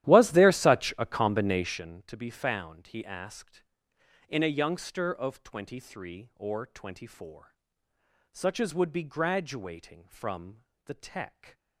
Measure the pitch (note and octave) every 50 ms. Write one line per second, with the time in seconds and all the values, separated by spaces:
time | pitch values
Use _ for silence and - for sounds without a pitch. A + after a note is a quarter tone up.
0 | _ C#3+ E3 A3+ A#3+ - D3 F3 F#3+ G3 F3+ - - D#3 B2+ - - - - -
1 | A#2 - - - A#2 G#2 G#2 G#2+ G#2 G2+ F#2+ F#2 F2 - - - F2 E2 E2+ F2+
2 | _ - - G#2+ A#2+ A#2+ A2+ - - C3 A2+ G2+ F2 D#2+ D#2+ E2 E2+ - - A2+
3 | G#2 F#2 G2 F2+ F#2 G#2+ - - - _ _ - _ _ _ _ _ _ _ _
4 | _ _ _ _ _ _ - D#3 D#3+ D#3+ D3 C#3+ D3 D3+ F3+ F3 - - - F#3+
5 | F3 F3 F3+ - B2 C#3 - - _ - - G#2+ G2 - B2+ A2 - - - G#2+
6 | F#2 F2 E2+ F#2+ A#2 A#2+ _ _ G2+ G#2 G#2 G#2+ B2+ _ _ - - G2 F2+ -
7 | A#2 A2+ - - F#2 D#2+ D2+ D2 - _ _ _ _ _ _ _ _ _ _ _
8 | _ _ _ _ _ _ _ - - F#3 F#3 - A#3+ F#3 D3 F3 F3+ E3 C#3+ F3
9 | D#3+ C#3 - D3+ E3 E3+ F#3 G3 F3 C#3+ C#3 A#2+ F#2+ F2+ E2+ E2 - - E2 E2+
10 | E2+ _ - - - A2 F#2+ E2+ E2+ F#2 G#2 A2+ _ _ _ _ _ - C#3 _
11 | - - - F#3+ C3 - _ _ - - - _ _ _ _ _